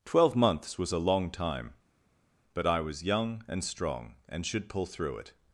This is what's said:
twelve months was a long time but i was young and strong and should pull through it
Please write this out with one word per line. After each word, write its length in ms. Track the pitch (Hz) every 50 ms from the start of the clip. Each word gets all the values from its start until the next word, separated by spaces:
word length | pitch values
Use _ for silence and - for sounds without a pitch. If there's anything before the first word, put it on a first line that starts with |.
| _
twelve 300 | - - 165 170 151 120
months 420 | 123 117 110 85 76 - - -
was 140 | - 90 85
a 60 | 90
long 340 | 82 85 92 92 95 92 87
time 420 | - - 90 82 71 64 58 57 - _ _ _ _ _ _ _ _ _ _ _ _ _ _ _
but 140 | _ 87 80
i 140 | 85 85 82
was 220 | 80 78 76 73
young 420 | 82 95 101 110 113 113 113 113 -
and 160 | - 90 92
strong 520 | 85 - - - 90 78 67 60 58 57 57 _ _
and 180 | - - 87 85
should 240 | - - 110 101 -
pull 180 | - 98 92
through 320 | - - - 85 71 62 53
it 160 | 60 - _ _ _ _